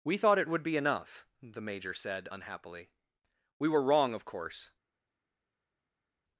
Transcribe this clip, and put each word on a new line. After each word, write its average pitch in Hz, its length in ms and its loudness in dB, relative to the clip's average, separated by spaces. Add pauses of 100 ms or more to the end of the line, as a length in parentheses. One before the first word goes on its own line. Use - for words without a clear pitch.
"We 180 140 0
thought 202 220 6
it 175 80 0
would 160 160 0
be 156 140 0
enough," 139 500 -2 (160)
the 113 180 -12
Major 98 320 -8
said 95 380 -6
unhappily. 90 600 -14 (680)
"We 147 80 0
were 156 160 4
wrong, 131 320 4
of 101 100 -10
course. - 460 -10 (1700)